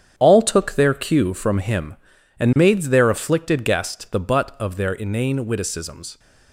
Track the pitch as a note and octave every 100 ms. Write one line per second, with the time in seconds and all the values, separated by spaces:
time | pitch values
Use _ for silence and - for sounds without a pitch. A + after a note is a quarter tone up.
0 | _ _ C3+ G#3 A3+ G3 - - C#3+ C3
1 | - D#3 F#2 F#2+ A2+ G2 G2 G#2 D2+ -
2 | _ _ _ _ A#2+ C3 F3+ G#3 C#3+ B2+
3 | A#2+ G#2 - D#3+ E3 D3+ A2 F2+ - -
4 | - G#2 F2+ C3 - - G#2 F2+ F#2+ G2
5 | G#2+ A2 C3 C3+ A2+ A2 F#2 E2 D#2+ D#2
6 | E2+ - _ _ _